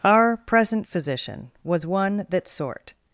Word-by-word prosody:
Our 225 +3 +6
present 225 -2 +2
physician 145 - -5
was 170 -1 -2
one 195 +2 -1
that 180 -1 -2
sort. - - -1
195 Hz, 135 wpm, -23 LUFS, 175-220 Hz, -, Our